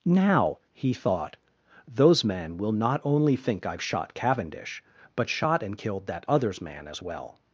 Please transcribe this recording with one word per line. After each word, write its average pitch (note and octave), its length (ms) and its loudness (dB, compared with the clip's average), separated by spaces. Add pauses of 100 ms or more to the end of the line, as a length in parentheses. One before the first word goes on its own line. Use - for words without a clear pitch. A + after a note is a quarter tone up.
"Now," F3 520 4 (160)
he B2+ 200 -2
thought, F2+ 440 -2 (500)
"those C#3+ 360 6
men F2 340 -2
will G#2 140 -2
not A#2 320 0
only D3 320 4
think G2+ 300 -4
I've F2 160 -6
shot - 320 -4
Cavendish, A#2+ 720 -4 (320)
but A#2 140 -2
shot - 320 0
and G2 160 -6
killed G2 320 -6
that E2+ 200 -10
others B2+ 340 0
man D2 260 -12
as D2+ 140 -12
well." D#2 400 -10 (140)